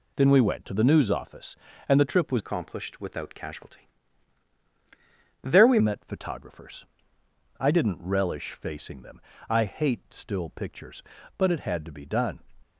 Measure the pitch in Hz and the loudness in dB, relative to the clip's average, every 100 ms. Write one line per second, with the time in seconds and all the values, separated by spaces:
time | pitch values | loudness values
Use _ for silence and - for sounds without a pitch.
0 | _ - 139 139 107 64 - 101 120 156 | _ 2 6 6 4 0 -6 0 4 4
1 | 107 78 64 - - - - - - 143 | 2 -2 -4 -16 -18 -20 -20 -20 0 2
2 | 143 185 160 123 - 95 80 104 - - | 4 2 0 -2 -2 -8 -6 -10 -12 -10
3 | 98 - 78 - 78 - - - _ _ | -10 -8 -10 -10 -12 -12 -18 -20 _ _
4 | _ _ _ _ _ _ _ _ _ _ | _ _ _ _ _ _ _ _ _ _
5 | _ _ _ _ 135 165 240 240 107 104 | _ _ _ _ 2 6 6 6 2 -2
6 | - 98 - 62 - - - - - _ | -10 -10 -8 -8 -12 -20 -18 -18 -20 _
7 | _ _ _ _ _ _ 135 165 117 85 | _ _ _ _ _ _ 2 2 2 -2
8 | 87 95 92 76 - - - 78 - 71 | -2 0 0 -2 -8 -8 -8 -8 -10 -14
9 | 60 - - - - 113 107 - 151 117 | -14 -20 -20 -20 -2 -2 0 -2 -2 -2
10 | _ - - 98 82 - 98 - 76 - | _ -20 -6 -4 -4 -6 -8 -8 -18 -18
11 | - - - - 185 170 - 87 78 71 | -20 -20 -20 -2 0 0 -2 -4 -6 -12
12 | 71 110 120 76 - - - | -4 -2 -2 -6 -18 -20 -20